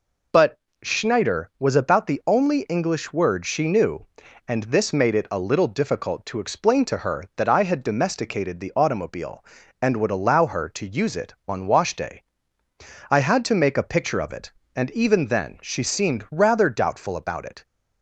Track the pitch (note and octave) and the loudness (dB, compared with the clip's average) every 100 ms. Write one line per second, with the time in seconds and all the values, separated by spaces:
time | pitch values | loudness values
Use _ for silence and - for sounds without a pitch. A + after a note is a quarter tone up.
0 | _ _ _ E3 D3+ - _ _ - - | _ _ _ 4 4 2 _ _ -6 -2
1 | G#3+ A#3+ C#3 E2+ E2 _ C3+ C3+ C3 F#3+ | 0 2 2 -2 -6 _ 2 2 4 2
2 | A3 C#3 - A3 C#4+ D4 - F3 E3 D#3+ | 2 -4 0 2 2 0 -2 -2 0 -2
3 | - D3 D#3+ F#2 F2+ - D#3+ G#3 D3 C#2+ | -4 0 2 2 -4 -2 0 2 2 -2
4 | - - - - - A#2 G#2+ D3+ - D3 | -14 -20 -20 -18 -4 -4 2 0 2 2
5 | B2 G#2+ - G2+ F#2+ D3+ E3 G#2+ C#3+ C3 | 2 2 -2 -4 0 2 2 0 -2 -2
6 | G2+ D#2+ - A2+ G2+ - G#3 C4+ B3+ F#2 | -2 -6 -6 -8 -8 0 2 2 0 -2
7 | G2 D2 F2+ - A2 C#3+ F#3+ E3 A#2 G#2+ | -2 -4 -6 -4 2 2 2 -2 -2 -2
8 | F#3 - A2+ - F2+ F2 F#2+ - D3+ A2 | -2 -4 -6 -6 -6 -6 -6 0 0 0
9 | E2+ F2 D2 - - - - _ B2+ A2+ | -6 -8 -10 -12 -20 -20 -20 _ -2 0
10 | G#2+ G2 G#2 D3+ D#3 F#2+ D#2 - G2+ A#2 | 0 0 2 2 2 -2 -6 -8 -8 -4
11 | A3 - - - - F#2+ F#2 C3+ F3 - | -4 -4 -10 -12 -8 -6 2 2 2 -6
12 | D2+ - _ _ _ _ _ _ - - | -10 -10 _ _ _ _ _ _ -20 -20
13 | - C#3+ C#3 B3+ A#3+ G3+ C#3+ C3 - E3+ | 0 2 4 0 2 2 4 2 -2 -2
14 | - G2+ D2 A#1+ - _ _ C3 B2+ A#3 | -2 -4 -4 -8 -14 _ _ -4 -4 0
15 | A3+ G3+ A#2+ A#2 C2+ G1+ - - B2 - | 2 2 2 -2 -2 -12 -8 -4 -4 -2
16 | G3 A#2 - D#3 G#3 A3+ F3 A#2 F2+ - | 0 -2 -6 2 2 4 2 2 -2 -2
17 | - E2+ D#2+ E2 B1 - _ _ _ _ | -8 -6 -6 -8 -10 -16 _ _ _ _